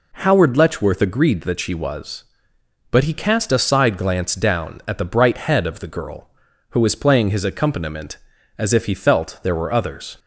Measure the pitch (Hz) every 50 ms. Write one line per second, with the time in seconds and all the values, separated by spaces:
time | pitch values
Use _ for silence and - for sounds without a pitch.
0 | _ _ - - - - 185 196 175 139 120 143 160 160 - - 104 101 90 -
1 | 104 95 - 127 160 160 110 82 - 90 90 - - - 90 80 78 69 73 73
2 | 69 - - - _ _ _ _ _ _ _ _ _ _ _ _ _ _ - 123
3 | 135 156 151 - - 208 220 226 - - 135 120 - - 139 135 135 120 101 90
4 | 95 95 92 90 90 - - 92 104 107 90 85 80 82 87 87 - - 101 -
5 | 95 90 110 117 123 127 - - - - 156 117 85 85 92 - - 80 - 87
6 | 73 71 76 - - _ _ _ _ _ _ _ _ _ - 117 117 107 - -
7 | - 143 139 123 110 98 104 104 90 98 92 - 151 151 143 92 82 78 76 78
8 | 80 78 - _ _ _ _ _ _ _ _ - 110 101 117 113 - - 95 -
9 | - 143 127 85 80 - - - - 92 85 82 82 80 117 120 95 80 69 67
10 | - - - - _